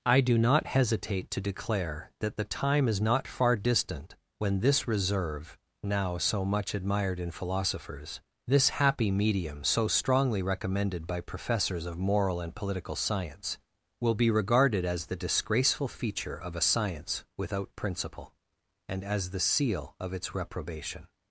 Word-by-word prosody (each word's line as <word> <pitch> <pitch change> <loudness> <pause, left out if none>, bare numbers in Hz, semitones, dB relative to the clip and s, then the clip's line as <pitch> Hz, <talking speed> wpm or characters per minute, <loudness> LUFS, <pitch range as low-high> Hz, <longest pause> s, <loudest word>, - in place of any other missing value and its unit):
I 125 +2 +7
do 125 -2 +3
not 120 +7 +5
hesitate 110 -7 0
to - - -3
declare 95 -5 -3
that 105 -1 -2
the 105 - -1
time 140 +8 +1
is 110 -4 +1
not 120 +5 +2
far 125 -1 +3
distant 100 -9 0 0.2
when 100 -2 0
this 140 +3 +4
reserve, 95 -7 -2 0.2
now 100 -3 -1
so 105 -1 +1
much 100 +1 -1
admired 100 -2 -1
in 90 -1 -4
philosophers 90 -5 -4 0.3
this 140 +2 +6
happy 135 -7 +2
medium 95 -8 0
so 110 +8 +3
strongly 130 -4 +3
recommended 95 -2 -2
by 90 0 -4
professors 90 -2 -2
of 85 -1 -7
moral 95 -2 +1
and 85 -1 -8
political 100 -3 -5
science 90 -8 -2 0.4
will 115 -1 +2
be 115 0 +4
regarded 110 -1 +4
as 90 -3 -2
the - - -5
disgraceful 130 +5 +2
feature 115 -3 -4
of 90 -1 -9
a 85 - -5
science 100 -9 +2
without 100 -1 -4
principle, 95 -4 -5 0.6
and 95 0 -4
as 100 -2 -2
the 95 0 -5
seal 100 - +2
of 95 0 -6
its 95 0 -5
reprobation. 80 -3 -6
100 Hz, 150 wpm, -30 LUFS, 90-115 Hz, 0.6 s, I